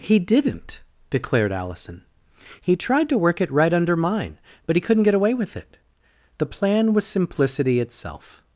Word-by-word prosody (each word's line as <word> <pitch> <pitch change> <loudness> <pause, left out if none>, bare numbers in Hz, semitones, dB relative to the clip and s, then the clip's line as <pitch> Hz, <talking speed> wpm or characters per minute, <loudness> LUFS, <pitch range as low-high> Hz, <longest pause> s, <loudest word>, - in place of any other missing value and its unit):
"He 215 - +4
didn't," 230 +9 -1 0.3
declared 110 -5 0
Allison. 90 -1 -8 0.6
"He 180 - +1
tried 275 - 0
to 265 -6 +2
work 170 +1 +1
it 185 -6 -1
right 155 +4 +3
under 175 0 +2
mine, 170 +5 -3 0.3
but 165 - -1
he 175 - +3
couldn't 220 +1 +2
get 210 -1 +4
away 205 +4 +2
with 220 -7 -5
it. - - -15 0.6
The - - -1
plan 215 +2 +1
was 210 -2 +2
simplicity 140 - 0
itself. 120 0 -8
175 Hz, 170 wpm, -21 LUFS, 140-215 Hz, 0.6 s, He